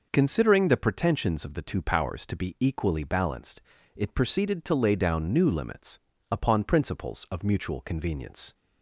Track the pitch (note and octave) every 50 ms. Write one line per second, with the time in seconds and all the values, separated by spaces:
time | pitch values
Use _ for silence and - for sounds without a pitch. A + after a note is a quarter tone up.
0 | _ _ - C#3+ C#3 C#3 - - A3 A3+ G3+ G3 G3 E3+ B2+ - - A2 F#2+ -
1 | - F3 D#3 - - F#2+ E2 D2+ - - C#2+ E2 - - - F#2+ - - F#2 E2
2 | D2+ B1+ - - - - - D#2+ F2+ F2+ - _ B2+ C3+ - - - G2+ D#2+ D#2
3 | D2 C#2+ F2+ F#2 F#2+ D#2+ C2 A#1 - - - - _ _ _ _ _ _ _ -
4 | G#2 - _ - B2+ - - G3 G3+ G3 G3+ E3+ - - E3 C3+ A#2 G#2 G#2 F#2
5 | F#2+ F2 E2 D#2+ D#2+ E2 A2 D#3+ F#3 D3+ F2+ D2+ B1+ A1 - - - - - -
6 | _ _ _ _ _ _ A2+ - - A#2 A2 G#2+ G#2 - - D#3+ C#3 - E2+ -
7 | - B1+ A1 - - _ F#2+ E2+ G#2 G#2 G#2 F#2 - - D2+ B1+ - - E2+ D#2+
8 | D#2 E2+ D#2 C2+ - - - - - - _ _ _ _ _ _